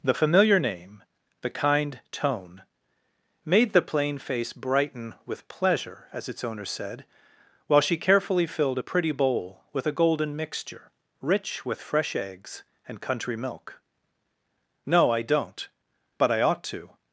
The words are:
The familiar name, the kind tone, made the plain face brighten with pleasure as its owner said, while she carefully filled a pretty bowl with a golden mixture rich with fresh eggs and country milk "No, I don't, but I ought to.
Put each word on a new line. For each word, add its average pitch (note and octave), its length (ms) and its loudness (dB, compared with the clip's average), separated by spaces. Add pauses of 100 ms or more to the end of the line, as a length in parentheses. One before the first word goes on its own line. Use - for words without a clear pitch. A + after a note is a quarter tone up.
The C3 120 4
familiar F#3+ 440 6
name, G2+ 440 -4 (380)
the B2 100 -4
kind D3 480 0 (120)
tone, F#2+ 520 -4 (840)
made G3 280 4
the F3 100 6
plain D3 340 -2
face B2 340 -4
brighten B2+ 640 -2 (140)
with A2+ 200 -8
pleasure - 640 -2
as B2+ 160 -8
its - 160 -8
owner A2 220 -6
said, G#2+ 400 -8 (640)
while D3 140 6
she D#3+ 160 0
carefully F#3 500 2
filled C3+ 320 0
a B2+ 40 -2
pretty E3 300 -2
bowl B2 640 0
with C3+ 140 -2
a D3 60 0
golden D3+ 440 2
mixture - 540 -10 (300)
rich F#3+ 440 -2
with B2 160 -2
fresh - 340 -2
eggs G2 480 -8 (240)
and A2+ 140 -10
country B2 340 -4
milk A2+ 460 -10 (1040)
"No, D3+ 240 4
I A#2 100 2
don't, A2+ 460 -2 (500)
but B2 140 2
I A2 120 2
ought E3 220 2
to. F2 260 -10 (220)